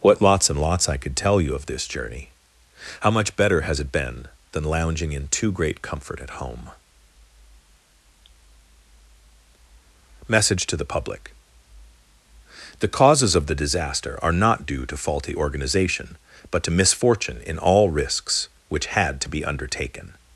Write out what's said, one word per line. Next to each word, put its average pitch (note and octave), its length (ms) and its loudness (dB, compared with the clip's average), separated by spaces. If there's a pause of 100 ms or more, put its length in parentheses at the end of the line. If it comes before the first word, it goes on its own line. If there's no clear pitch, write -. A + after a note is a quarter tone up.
"What G2+ 180 8
lots G2 300 6
and C#2+ 100 -2
lots D#2+ 300 0
I C#2+ 80 -4
could C2 180 -8
tell G2+ 240 4
you C#2+ 140 0
of C#2 140 -8
this B1+ 200 -8
journey. A#1 460 -10 (680)
How G#2+ 100 4
much A2 240 0
better F#2+ 260 4
has D2 180 -2
it C#2+ 120 -6
been B1 360 -6 (240)
than D#2 120 -6
lounging D#2+ 480 -2
in C#2 160 -8
too - 240 0
great E2 320 -4
comfort - 360 -10
at - 220 -14
home." A#1+ 300 -12 (3500)
MESSAGE G#2+ 380 2
TO - 120 -6
THE - 120 -6
PUBLIC - 460 -8 (1400)
The A2 80 0
causes C3 480 6
of D#2 100 4
the D2 160 -2
disaster D2 640 -4
are E2 80 2
not F#2 340 2
due C2+ 220 -6
to - 100 -10
faulty - 380 -4
organization, D2 840 -2 (320)
but F2+ 140 -2
to - 80 -4
misfortune G2 720 2
in D#2+ 140 -8
all F#2+ 320 6
risks - 580 -2 (200)
which - 280 -2
had C#2+ 240 0
to - 80 -6
be D2+ 160 -4
undertaken. - 720 -8 (180)